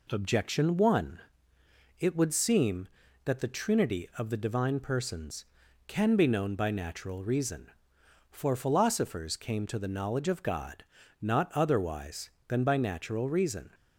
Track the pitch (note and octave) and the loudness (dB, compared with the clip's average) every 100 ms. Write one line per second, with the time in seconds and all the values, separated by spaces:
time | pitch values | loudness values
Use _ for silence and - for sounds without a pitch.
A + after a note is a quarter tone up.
0 | - A2 F#2+ A2 - - D#3 F3 A3 C3+ | -4 -4 2 0 2 0 2 4 4 4
1 | C#2+ - - _ _ _ _ _ _ _ | 0 -10 -20 _ _ _ _ _ _ _
2 | E3+ D#3+ D#3+ - - A3+ A#2 F2+ F#2+ _ | -2 2 2 2 4 4 4 0 -8 _
3 | _ _ - B2+ B2 - - A3 D#3 F#2 | _ _ -4 -2 -4 -4 0 2 2 0
4 | - - A2+ A2+ G#2+ A#2+ B2+ C#3 C3 B2+ | -6 -8 -4 -2 -2 0 0 -2 -2 -2
5 | A#2+ E2 D#2 - - _ _ _ - - | -2 -8 -10 -12 -16 _ _ _ -8 2
6 | G#3+ A3 D3 G#2+ G2 G2 G#2+ G#2 E2 - | 4 6 6 4 0 0 0 0 -4 -8
7 | F#2+ F#2 F#2+ C3+ B2+ F2+ - _ _ _ | -10 -6 0 0 -2 -8 -16 _ _ _
8 | _ _ _ - D3 B2+ - D#3 A3+ - | _ _ _ -4 -2 0 2 4 4 2
9 | A2 F2 D#2+ - - G#2+ G#2 A2+ G2 G2 | -4 -4 -8 -8 -4 -4 -4 -4 -4 -4
10 | G2+ B2 D3+ F3+ - E2 C#2 - - _ | -2 -2 -2 -2 -2 -4 -6 -14 -20 _
11 | - _ G#2+ A#2+ E3+ D3 D#3 B2 E2+ D2+ | -20 _ 0 0 0 0 2 2 0 -6
12 | C#2+ - - _ _ B2 B2+ C#3 A#2 F2 | -10 -12 -14 _ _ 0 2 2 0 -4
13 | - A2 C3 E3+ F3+ F#2+ - _ _ | -6 -4 0 0 0 -4 -12 _ _